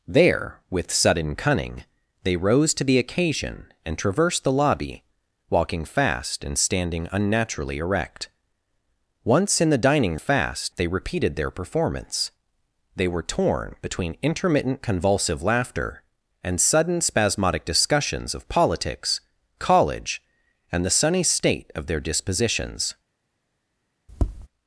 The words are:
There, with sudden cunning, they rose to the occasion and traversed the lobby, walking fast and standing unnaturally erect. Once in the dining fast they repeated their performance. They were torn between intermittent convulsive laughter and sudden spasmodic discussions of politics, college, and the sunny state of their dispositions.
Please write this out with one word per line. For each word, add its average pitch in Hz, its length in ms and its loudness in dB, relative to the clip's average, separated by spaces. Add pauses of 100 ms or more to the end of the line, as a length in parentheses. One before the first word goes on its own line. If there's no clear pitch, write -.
There, 113 600 2
with 87 220 -2
sudden 82 440 2
cunning, 67 500 -2 (380)
they 90 120 0
rose 117 400 2
to - 80 -4
the 131 140 4
occasion 127 720 -4 (140)
and - 120 -4
traversed 151 460 0
the 139 80 2
lobby, 113 520 0 (460)
walking 82 360 0
fast 80 580 -2
and 71 140 -4
standing 85 540 -2
unnaturally 101 640 -2
erect. 85 520 -4 (960)
Once 165 380 2
in 160 80 4
the 147 80 4
dining 120 400 2
fast 80 580 -2
they 90 120 0
repeated 92 480 -2
their 71 140 -2
performance. 90 800 -4 (640)
They 92 120 0
were 85 160 -2
torn 67 580 -2
between 85 400 -6
intermittent 147 600 0
convulsive 92 600 0
laughter 101 600 -2 (400)
and 90 160 -2
sudden 165 420 2
spasmodic 95 640 2
discussions 85 680 0
of - 140 -12
politics, - 720 0 (380)
college, 85 640 2 (480)
and 90 160 0
the 92 40 0
sunny 170 340 2
state - 500 0
of 73 140 -8
their 80 120 -2
dispositions. 78 960 -2 (1700)